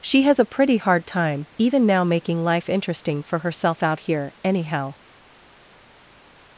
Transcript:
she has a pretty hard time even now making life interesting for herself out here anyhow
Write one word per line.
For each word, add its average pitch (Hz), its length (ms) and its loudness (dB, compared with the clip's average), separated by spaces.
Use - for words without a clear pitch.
she 269 200 4
has 277 160 4
a 226 60 4
pretty 269 320 2
hard 180 280 0
time 151 400 -4
even 247 260 2
now 190 180 2
making 170 400 0
life 170 240 0
interesting 170 540 -4
for 165 180 -6
herself 165 440 -2
out 156 180 -2
here 143 320 -4
anyhow 156 520 -2